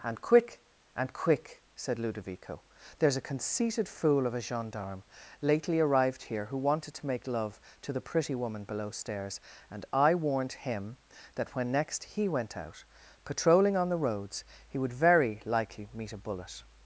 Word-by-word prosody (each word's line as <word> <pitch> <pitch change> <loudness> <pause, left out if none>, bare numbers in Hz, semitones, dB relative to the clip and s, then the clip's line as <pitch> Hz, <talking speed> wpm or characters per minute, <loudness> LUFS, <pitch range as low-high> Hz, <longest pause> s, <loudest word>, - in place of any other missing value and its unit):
And 115 -2 -4
quick! 240 0 +5 0.3
and - - -3
quick!" - - 0
said 125 -3 -3
Ludovico." 105 -5 -7 0.4
There's 145 -4 +5
a 135 - -7
conceited 220 - 0
fool 145 -7 +2
of 120 - -1
a 125 - -3
gendarme 105 -4 -6 0.4
lately 155 +3 +3
arrived 130 -4 +3
here 105 -3 -5
who 135 +5 -6
wanted 145 +2 0
to 145 - -8
make 130 -1 -3
love 110 -4 -3 0.2
to 140 - -5
the 130 - -3
pretty 160 -4 -1
woman 115 -5 -4
below 105 0 -5
stairs, 100 -3 -6 0.3
and - - -11
I 145 +5 +6
warned 135 -6 -2
him 115 -1 -5 0.4
that - - -4
when 125 -1 -2
next 150 +8 -2
he 210 -1 +2
went 125 - -3
out - - -11 0.4
patrolling 190 +4 +5
on 180 -1 +2
the 175 -3 0
roads 100 -6 -3 0.2
he 135 - -5
would 130 -2 -2
very 135 -7 +6
likely 110 -2 -2
meet 110 -1 -9
a - - -9
bullet. 95 - -9
130 Hz, 170 wpm, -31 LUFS, 110-150 Hz, 0.4 s, I